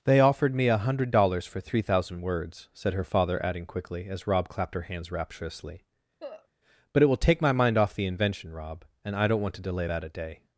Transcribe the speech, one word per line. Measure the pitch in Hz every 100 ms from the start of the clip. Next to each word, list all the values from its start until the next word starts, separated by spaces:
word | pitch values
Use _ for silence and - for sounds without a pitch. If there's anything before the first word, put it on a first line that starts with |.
"They | - 135
offered | 135 143 143
me | 131 127
a | 110
hundred | 113 135 127
dollars | 113 98 90 -
for | 98
three | - 117
thousand | 104 95 90 87
words," | 90 87 80 - -
said | - 104
her | 90
father, | 92 101 90 90
adding | 92 87 85
quickly, | 92 - 87 95
as | 95 -
Rob | 95 90
clapped | - 92
her | 92 85
hands | 87 85
rapturously: | 85 82 - 82 - 80 87 _ _ _ _ 285 - _ _ _ _ _
"But | 143
it | 143
will | 127
take | - 170
my | 151
mind | 127 123 110
off | 104 -
the | 98
invention, | 92 104 98 87
Rob, | 80 78 80 _ _
and | 104 101
I | 104
don't | 110
want | 101
to | 92 95
delay | 90 85
that | 82
a | 80
day. | 85 80 80 _